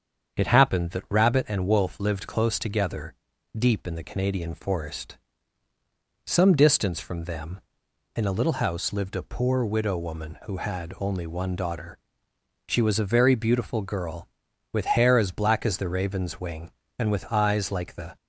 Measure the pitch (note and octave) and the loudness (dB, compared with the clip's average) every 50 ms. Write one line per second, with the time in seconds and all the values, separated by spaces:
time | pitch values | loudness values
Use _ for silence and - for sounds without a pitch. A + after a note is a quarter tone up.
0 | _ _ _ _ _ _ _ - G2 - A#2 C3 C#3 - - F2 F2 E2 - - | _ _ _ _ _ _ _ -2 2 4 6 6 6 6 2 -2 -2 -2 -4 -6
1 | - _ G2+ G#2 A2 A#2+ A#2+ C3+ - - G#2 G2 F#2 F#2+ G#2+ G#2 F#2+ F2+ - - | -6 _ 2 2 2 4 2 0 -2 0 -2 -2 2 2 2 2 2 0 -2 -2
2 | G2+ G#2 G2+ G2 - - - A2+ A2+ A#2 - - - G#2 G2 G#2+ G2 F2 - D#2 | -2 -2 -2 -2 -6 -4 -2 0 0 0 0 -2 -6 -2 -2 0 -2 -2 -4 -8
3 | D2 D#2 - _ _ _ _ _ _ _ - A2+ A2 B2 A2+ - _ F2+ E2 E2 | -8 -10 -14 _ _ _ _ _ _ _ -4 2 2 2 2 2 _ -6 -6 -6
4 | D#2+ - - G2 F#2+ G2 G2 F#2 E2+ E2 E2 - - G2 F#2+ E2 D2+ D2+ - - | -8 -6 -4 -2 -2 0 0 -2 -4 -4 -6 -6 -2 -2 -2 -2 -2 -6 -10 -12
5 | - - - _ _ _ _ _ _ _ _ _ _ _ _ _ _ _ _ _ | -14 -14 -18 _ _ _ _ _ _ _ _ _ _ _ _ _ _ _ _ _
6 | _ _ _ _ _ - - - F#3 G3 F3 C3+ C#3+ D3 - - - F#2+ E2+ - | _ _ _ _ _ -2 2 4 6 6 8 6 6 4 4 2 0 -2 -2 -4
7 | - - F2+ E2+ E2 F2 E2 D2+ D2 E2 F2+ G2 _ _ _ _ _ _ _ _ | -6 -6 -6 -6 -4 -6 -6 -6 -6 -8 -10 -10 _ _ _ _ _ _ _ _
8 | _ _ _ - G#2+ G2 F#2+ G2 C3 E3 C3+ - A#2+ F#2+ E2+ F2 - - G2 G2+ | _ _ _ -2 0 0 0 2 0 0 0 0 -2 -2 -2 -2 -4 -4 -2 -2
9 | G2+ F#2+ - F#2 - _ - - B2 B2+ C3 C3 A#2+ G#2 G#2 A2 G#2+ G#2+ F#2 F2 | -4 -2 -4 -6 -6 _ -4 -2 0 0 2 0 0 0 0 0 0 0 -2 -2
10 | E2+ E2 D#2+ D#2+ D#2 D#2+ D#2+ - - - G2 F#2 - G#2+ F#2+ F2+ E2+ D#2+ - - | -2 -4 -6 -6 -8 -8 -10 -12 -8 -8 -6 -4 -4 -4 -4 -6 -6 -8 -8 -4
11 | G2 G2+ G2 F2+ E2+ E2 D#2+ F2 F#2 F#2 F#2 F2+ F#2 E2+ E2+ - - F2 - _ | -4 -2 -2 -2 -4 -4 -4 -4 -2 -2 -2 -2 -2 -4 -4 -6 -8 -14 -16 _
12 | _ _ _ _ _ _ _ _ _ _ _ _ _ - - A#2+ A2+ A2 G2+ G#2 | _ _ _ _ _ _ _ _ _ _ _ _ _ -2 0 2 4 4 4 2
13 | G#2 F#2+ A#2 A#2 B2 C3 C3 A2+ G#2+ A2 A#2+ B2 A2 - - A2 G2+ F#2+ G#2+ F#2+ | 0 2 4 4 6 4 4 2 2 2 2 2 0 -4 -4 -6 -4 -4 -4 -4
14 | F2+ E2 D#2+ E2+ - _ _ _ _ _ _ _ _ _ - A2 - - - A#2 | -4 -4 -6 -8 -12 _ _ _ _ _ _ _ _ _ -4 -4 0 2 4 4
15 | A#2+ B2+ B2+ A#2+ G#2 F#2+ - - G#2 G#2+ A2 G#2+ - A2+ F#2 - G2 F2 F2 F#2 | 6 6 6 4 4 2 -2 0 2 2 2 2 2 -2 -2 0 -4 -2 -2 -2
16 | F#2+ G2 F#2+ F#2+ F#2 E2+ - - F2 F2 D#2+ D#2+ E2 E2 _ _ _ _ _ - | -2 -2 -2 -2 -2 -4 -4 -6 -8 -8 -6 -8 -10 -14 _ _ _ _ _ -2
17 | A2+ G#2+ G#2 F#2+ - - A2+ G#2+ G#2 G#2 G#2 G#2+ G2 - G2+ F2+ F2+ - - - | 0 0 0 0 -2 0 2 2 4 4 2 0 0 -2 -2 -4 -4 -6 -8 -10
18 | E2 E2 - _ _ | -10 -10 -12 _ _